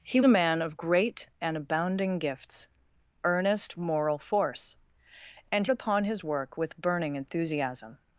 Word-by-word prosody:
He 255 - +3
a - - +9
man 165 -7 +6
of 160 -1 -5
great 175 +7 +1
and 160 -1 -2
abounding 180 +5 -1
gifts, 140 -4 0 0.6
earnest 185 +3 +2
moral 155 -3 0
force, 205 +6 0 0.7
and 205 -1 +2
upon 210 -5 +1
his 210 -1 -3
work 145 -3 -4
with 160 -1 -3
burning 165 -4 -1
enthusiasm. 135 -6 -3
165 Hz, 130 wpm, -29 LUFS, 150-195 Hz, 0.7 s, a